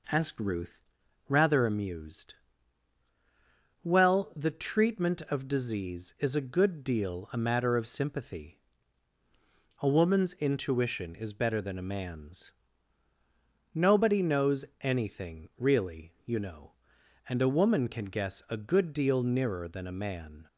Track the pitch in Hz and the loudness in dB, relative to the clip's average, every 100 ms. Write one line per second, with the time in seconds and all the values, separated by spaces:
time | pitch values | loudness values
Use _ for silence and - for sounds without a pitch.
0 | - 151 156 - 101 87 87 _ _ _ | -2 -2 -2 -4 -2 -2 -6 _ _ _
1 | _ _ _ 143 156 143 117 104 101 82 | _ _ _ 2 4 4 4 0 -4 -6
2 | 78 - - - _ _ _ _ _ _ | -10 -14 -18 -20 _ _ _ _ _ _
3 | _ _ _ _ _ _ _ _ 170 185 | _ _ _ _ _ _ _ _ 2 4
4 | 185 190 196 151 151 - - - 220 220 | 6 4 0 -4 -4 -4 -2 2 2 2
5 | 175 175 - 139 135 139 123 107 92 87 | -2 -2 -4 -4 -2 -2 0 -4 -4 -8
6 | 90 _ 139 143 131 143 196 160 135 117 | -12 _ -2 -2 -2 2 2 0 -2 0
7 | 98 87 101 120 117 120 123 120 113 - | 0 -4 -6 -2 0 2 2 0 -2 -4
8 | 143 143 - 87 76 _ _ _ _ _ | -4 -4 -8 -12 -12 _ _ _ _ _
9 | _ _ _ _ _ _ _ _ 143 147 | _ _ _ _ _ _ _ _ 2 4
10 | 170 196 180 - 143 139 - 123 120 - | 4 4 0 0 -2 0 0 0 0 -2
11 | 87 85 110 104 117 110 98 92 92 101 | -8 -8 -10 -2 -2 0 -4 -6 -4 -6
12 | 90 80 73 85 - _ _ _ _ _ | -6 -10 -14 -16 -18 _ _ _ _ _
13 | _ _ _ _ _ _ _ 156 185 208 | _ _ _ _ _ _ _ 2 4 6
14 | 220 202 175 143 139 139 131 _ 135 127 | 4 4 2 4 4 2 -4 _ 0 0
15 | 107 - 90 80 82 _ 127 131 92 80 | 0 -6 -10 -10 -16 _ 4 4 2 -8
16 | 80 _ - 113 98 80 - _ _ _ | -16 _ -4 -4 -4 -10 -20 _ _ _
17 | _ _ - 123 131 143 208 202 120 - | _ _ -6 0 2 4 2 2 0 -4
18 | 101 107 98 - - 110 107 185 175 147 | -6 -4 -4 -6 -8 -10 0 0 0 0
19 | 135 131 123 123 127 90 85 92 90 92 | 2 2 2 0 0 -2 -6 -8 -8 -6
20 | 101 87 78 76 78 | -6 -6 -12 -16 -20